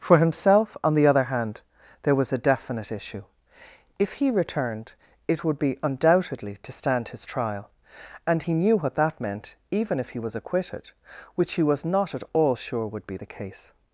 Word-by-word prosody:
For 175 - +8
himself, 195 +7 +5
on 155 -1 +3
the 150 -1 +5
other 140 -2 +6
hand, 120 -5 -4 0.4
there 145 - +3
was 135 -1 0
a 130 +1 -2
definite 125 -5 0
issue: 105 -1 -5 0.8
if 200 - 0
he 280 -2 +1
returned 130 - -2 0.3
it 165 -1 0
would 155 -3 -1
be 135 -3 0
undoubtedly 135 - +2
to 130 - -9
stand 125 -3 +1
his - - -3
trial, 105 -5 -3 0.6
and 165 -1 +2
he 170 +1 -3
knew 200 +8 +4
what 140 -9 -4
that 155 0 0
meant 100 +1 -7 0.2
even 210 -7 -1
if 125 - -5
he 125 - -8
was 115 -1 -6
acquitted, 180 - -5 0.4
which 175 -1 +1
he 165 - +1
was 145 -2 +2
not 195 +2 0
at - - -7
all 150 -5 +4
sure 115 -1 -3
would 105 0 -10
be 95 - -8
the 100 +2 -13
case. 100 -2 -11
140 Hz, 190 wpm, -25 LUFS, 115-165 Hz, 0.8 s, For